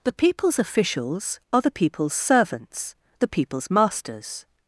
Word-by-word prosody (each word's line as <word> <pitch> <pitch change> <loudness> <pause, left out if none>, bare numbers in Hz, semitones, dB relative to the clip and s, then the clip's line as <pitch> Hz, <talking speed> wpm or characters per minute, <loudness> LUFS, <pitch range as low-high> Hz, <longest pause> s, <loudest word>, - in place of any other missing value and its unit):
The 250 - -1
people's 355 - +2
officials 190 - -1
are 245 - +6
the 295 - +2
people's 155 - -1
servants, 245 +2 +1 0.2
the 245 - +2
people's 135 -6 -4
masters. 190 - 0
210 Hz, 130 wpm, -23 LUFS, 150-250 Hz, 0.2 s, are